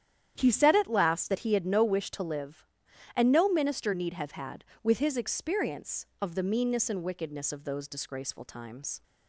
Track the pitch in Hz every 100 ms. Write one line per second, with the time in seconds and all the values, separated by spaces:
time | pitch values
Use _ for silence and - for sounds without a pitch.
0 | _ _ _ - 254 214 294 403 392 220
1 | 165 170 - 185 226 202 175 202 226 196
2 | - - 170 151 143 - _ _ _ -
3 | - - 240 294 403 339 285 - 220 180
4 | 175 170 151 - 131 131 - - 220 226
5 | 302 262 - - - 415 233 147 - -
6 | - _ 185 170 185 226 247 240 - 196
7 | 170 180 156 147 143 143 147 143 143 139
8 | - 135 135 - 127 120 117 123 139 -
9 | _ _